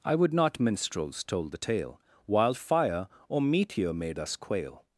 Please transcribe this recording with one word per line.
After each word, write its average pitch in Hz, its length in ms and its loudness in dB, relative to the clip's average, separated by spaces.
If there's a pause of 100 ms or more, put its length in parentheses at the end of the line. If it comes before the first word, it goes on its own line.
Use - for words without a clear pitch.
I 151 120 2
would 165 180 4
not 160 260 2
minstrels 95 640 -2
told 82 280 -4
the 78 60 -10
tale, 80 460 -4 (260)
Wild 113 300 4
fire 98 500 0 (200)
or 143 140 0
meteor 139 520 0
made 82 260 -4
us 76 180 -6
quail.'' 76 480 -6 (120)